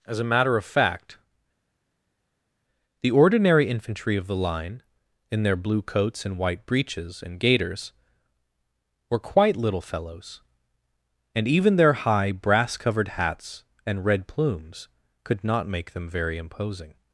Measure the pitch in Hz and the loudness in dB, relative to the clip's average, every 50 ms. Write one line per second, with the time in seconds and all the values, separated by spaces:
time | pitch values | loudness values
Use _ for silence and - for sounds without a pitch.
0 | _ - 117 107 117 117 117 123 127 131 120 107 - - - 147 123 90 87 - | _ -6 -6 -4 -2 0 2 2 2 2 2 0 -2 0 0 2 2 2 0 -6
1 | _ - - _ _ _ _ _ _ _ _ _ _ _ _ _ _ _ _ _ | _ -20 -20 _ _ _ _ _ _ _ _ _ _ _ _ _ _ _ _ _
2 | _ _ _ _ _ _ _ _ _ _ _ _ _ _ _ _ _ _ _ _ | _ _ _ _ _ _ _ _ _ _ _ _ _ _ _ _ _ _ _ _
3 | - 123 113 139 151 185 220 226 202 185 165 151 143 - 123 113 - - 107 - | -2 2 6 6 6 6 6 4 4 6 6 4 4 2 -2 -4 -4 -8 -10 -6
4 | - 113 104 98 92 95 98 95 92 87 82 80 80 87 107 127 _ _ _ _ | -2 -2 -2 -2 -2 -2 -2 -2 0 -2 -2 -4 -6 -8 -12 -14 _ _ _ _
5 | _ _ _ _ _ _ 117 107 107 101 95 90 90 104 107 107 101 - - 104 | _ _ _ _ _ _ -2 0 2 2 0 0 0 0 0 0 -2 -2 0 0
6 | 101 117 - - - 101 92 90 92 90 87 - _ - 123 131 139 - - 90 | 0 0 -2 -6 -8 -8 -4 -2 -2 -2 -2 -4 _ -2 -2 -2 -2 -2 -8 -10
7 | 85 85 87 - - 87 90 92 117 120 127 117 90 87 92 - - - _ _ | -10 -12 -14 -14 -14 -14 -8 0 2 4 4 4 2 -2 -6 -10 -14 -18 _ _
8 | _ _ _ _ _ _ _ _ _ _ _ _ _ _ _ _ _ _ _ _ | _ _ _ _ _ _ _ _ _ _ _ _ _ _ _ _ _ _ _ _
9 | _ _ 120 113 - - - 196 202 214 - - 117 110 98 90 - - - 80 | _ _ -4 -4 -4 2 4 4 4 4 2 0 -2 -2 -2 -2 -6 -6 -8 -8
10 | 82 82 82 87 - - - - _ _ _ _ _ _ _ _ _ _ _ _ | -8 -10 -14 -16 -16 -20 -20 -20 _ _ _ _ _ _ _ _ _ _ _ _
11 | _ _ _ _ _ _ _ 113 107 120 147 180 185 214 202 175 165 151 139 - | _ _ _ _ _ _ _ -2 0 2 2 4 4 4 6 6 6 6 4 2
12 | - 120 107 101 98 98 98 92 - 101 101 110 123 120 - - - 120 104 110 | 0 2 2 2 2 0 -2 -2 2 2 4 4 2 0 -6 -4 -2 -2 0 0
13 | 101 95 - - 87 82 80 - - - - - _ _ _ _ _ 107 101 98 | -2 -4 -2 -2 -2 -2 -2 -6 -14 -18 -18 -18 _ _ _ _ _ -6 -4 -2
14 | 92 104 104 95 92 - - - 156 147 101 80 78 80 80 - - _ _ _ | 0 0 0 0 -2 -6 -4 -2 0 0 -2 -4 -10 -14 -18 -20 -20 _ _ _
15 | _ _ _ _ _ - 120 98 - 107 113 117 85 98 95 87 85 - _ 90 | _ _ _ _ _ -4 -4 -2 0 -2 -2 -2 -2 -4 -6 -6 -6 -8 _ -10
16 | 87 82 87 87 82 82 80 82 80 80 - - 104 104 101 90 82 78 - _ | -10 -6 -4 -4 -4 -2 -4 -6 -10 -12 -8 -6 -6 -6 -6 -10 -14 -18 -20 _
17 | _ _ | _ _